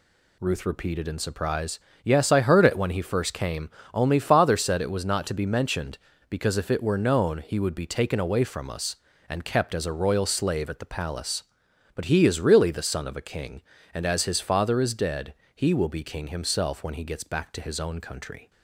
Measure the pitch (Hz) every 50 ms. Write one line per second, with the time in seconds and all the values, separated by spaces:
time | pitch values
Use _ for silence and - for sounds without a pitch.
0 | _ _ _ _ _ _ _ _ 92 92 92 - - 95 82 - - 90 82 80
1 | 80 80 78 78 - 82 78 - 82 78 78 78 80 80 - - _ _ _ _
2 | _ 113 123 143 139 - 147 143 117 117 160 196 185 131 - 95 95 90 90 95
3 | 92 - - 90 85 - - - 101 87 80 78 78 78 - - - - - 110
4 | 123 135 143 143 - - 151 156 180 147 110 - - - 92 87 78 65 95 92
5 | 90 98 101 98 87 - 98 95 101 98 107 120 135 131 - 90 76 - - -
6 | _ _ _ _ _ _ 107 92 - 110 95 101 92 - - - 113 110 101 98
7 | 104 123 139 131 98 82 78 80 - - 107 104 98 95 80 87 85 - - -
8 | - 123 - 104 90 85 101 120 131 - - 80 67 67 58 - - - - _
9 | _ _ _ _ _ _ 76 87 - - - 117 101 - - 85 80 85 78 80
10 | 90 98 101 101 98 - - - 101 95 82 78 76 80 80 _ - _ - -
11 | 87 80 73 62 62 - - - - _ _ _ _ _ _ _ _ _ _ -
12 | 90 87 143 185 180 110 85 80 85 139 208 220 107 87 80 - - - - 85
13 | 73 65 71 73 - - - 80 71 - - 85 _ _ - _ _ _ _ 85
14 | 85 87 87 87 - 101 87 - - - 95 98 107 110 120 123 127 120 117 -
15 | 104 85 71 69 71 - - _ _ _ _ _ 131 156 180 127 90 76 78 80
16 | - - - 82 76 73 87 87 87 - - 107 90 71 73 - - 82 73 80
17 | 80 78 80 - - _ - 78 78 _ - - - 80 76 - 80 82 82 82
18 | - - 65 67 - - - - - _ _ _